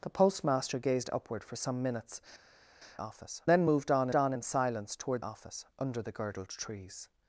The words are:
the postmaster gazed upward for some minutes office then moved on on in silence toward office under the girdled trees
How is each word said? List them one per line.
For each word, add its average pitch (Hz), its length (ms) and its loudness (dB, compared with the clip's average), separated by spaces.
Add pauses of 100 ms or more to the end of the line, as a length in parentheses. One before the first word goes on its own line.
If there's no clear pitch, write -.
the - 80 -8
postmaster 143 680 2
gazed 123 340 0
upward 117 300 -4
for - 120 -12
some 127 280 -4
minutes 120 380 -4 (760)
office - 520 -12
then 175 160 8
moved 151 260 4
on 131 240 4
on 139 200 4
in 123 100 -4
silence 120 540 -2
toward 127 260 -4
office - 440 -12 (140)
under 123 240 -4
the 107 100 -8
girdled 101 360 -6
trees - 600 -12 (200)